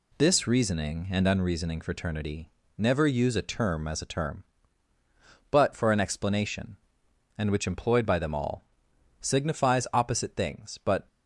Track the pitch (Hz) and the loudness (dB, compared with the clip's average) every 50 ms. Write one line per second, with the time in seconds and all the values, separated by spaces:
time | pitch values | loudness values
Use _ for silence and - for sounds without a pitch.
0 | _ _ _ _ 139 175 185 - - 117 120 127 123 101 90 80 76 76 78 82 | _ _ _ _ 4 4 4 2 2 2 2 2 2 0 0 -2 -2 -4 -4 -6
1 | 87 98 95 92 92 95 98 95 92 90 85 78 85 82 82 82 - - 85 - | -6 -2 0 2 4 4 4 4 2 0 0 -2 -2 -4 -4 -4 -4 -6 -8 -4
2 | - 87 78 78 76 76 76 80 80 _ _ _ _ _ _ - 104 120 135 135 | -6 -6 -4 -4 -6 -6 -6 -8 -12 _ _ _ _ _ _ -2 0 0 2 2
3 | 156 147 131 120 123 127 117 98 - - - - 120 98 82 78 78 78 80 78 | 2 2 2 2 2 2 0 -2 -4 -4 -4 -2 -2 -2 0 -2 -4 -4 -6 -6
4 | - - - 90 80 71 73 95 - _ _ _ _ _ _ _ _ _ _ _ | -8 -8 -6 -6 -4 -6 -6 -10 -18 _ _ _ _ _ _ _ _ _ _ _
5 | _ _ _ _ _ - - _ _ _ - 147 135 - - - 117 110 107 104 | _ _ _ _ _ -20 -20 _ _ _ 4 4 4 4 2 0 2 4 4 4
6 | 98 - - - - 101 101 104 104 - - - - - 101 _ _ _ _ _ | 2 0 -2 -4 -2 -2 0 0 -2 -4 -6 -10 -10 -14 -16 _ _ _ _ _
7 | _ _ _ _ _ _ _ - 107 104 98 101 - - 90 - - 117 120 123 | _ _ _ _ _ _ _ -2 0 0 0 0 0 -2 -4 -2 0 2 2 2
8 | 113 104 92 87 80 78 76 73 71 - - - _ _ _ _ _ _ _ _ | 4 2 0 0 0 -2 -2 -4 -4 -4 -6 -10 _ _ _ _ _ _ _ _
9 | _ _ _ _ - - - 139 143 160 147 - - 127 127 127 120 - - 120 | _ _ _ _ -4 0 0 0 0 -2 -2 0 2 2 2 2 0 0 0 0
10 | 120 - 120 - - - _ - 98 76 69 - 107 - - - _ 104 98 87 | 0 2 -2 -4 -4 -6 _ -4 -4 -4 -4 -8 -14 -18 -18 -6 _ 0 0 0
11 | - _ _ _ _ | -2 _ _ _ _